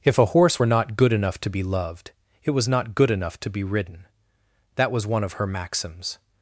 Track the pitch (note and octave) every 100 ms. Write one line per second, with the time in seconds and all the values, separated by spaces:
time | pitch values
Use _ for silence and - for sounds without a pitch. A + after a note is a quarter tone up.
0 | D3 C3 A#2 E3 F3 - A#2 A#2 A#2 G#2+
1 | B2+ A2 G2 - G#2+ F#2+ F#2 F#2+ E2+ E2+
2 | - _ _ _ - C3+ A2 B2+ A#2 G2+
3 | C3+ G2+ E2+ - - G2+ G2 G#2 F2 F2
4 | - _ _ _ _ _ _ - B2+ A#2
5 | G#2 A2+ G2 - G2+ F#2+ F2 - F2 E2+
6 | F2 - _ _